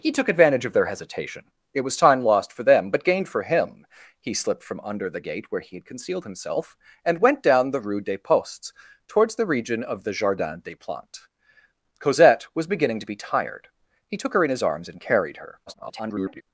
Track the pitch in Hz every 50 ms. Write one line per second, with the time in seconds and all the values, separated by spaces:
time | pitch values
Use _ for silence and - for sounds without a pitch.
0 | - 311 - 277 254 - 185 160 165 151 139 123 127 117 - 107 92 85 101 -
1 | 82 - - - 73 - - - _ _ _ _ _ _ _ 139 127 131 - -
2 | 170 151 135 131 123 110 107 98 92 - - - 117 131 139 107 92 95 123 131
3 | - 180 180 190 185 - - 110 95 101 160 170 104 - - _ _ _ _ -
4 | - - _ _ _ 131 101 - - 110 95 - - - 101 98 - 104 104 104
5 | 101 92 78 90 76 80 76 95 - - - 92 - - 92 90 _ - - -
6 | - - 180 185 - 107 92 - - - - - - - _ _ _ - - _
7 | _ 170 170 165 208 254 294 277 - 156 131 127 127 135 131 139 104 104 101 104
8 | 98 104 98 98 _ - 160 117 - - - - - - _ - - - - _
9 | _ - - 214 220 226 - - 226 185 151 120 113 - 117 113 127 - 120 98
10 | 95 107 98 - 107 98 98 90 87 78 78 87 _ 85 82 _ - - 80 60
11 | - _ - - - _ _ _ _ _ _ _ _ _ _ _ _ _ _ _
12 | - 147 131 135 170 143 117 - - - _ 160 165 165 202 160 147 123 113 107
13 | - - 104 104 - - - 131 - 120 - - _ _ _ _ _ _ _ _
14 | _ _ 214 196 - 262 - 202 170 139 131 123 104 85 76 80 87 - 80 90
15 | - - 127 104 87 73 - - - - - _ _ - - _ - - - -
16 | 110 110 104 98 95 95 - - _ _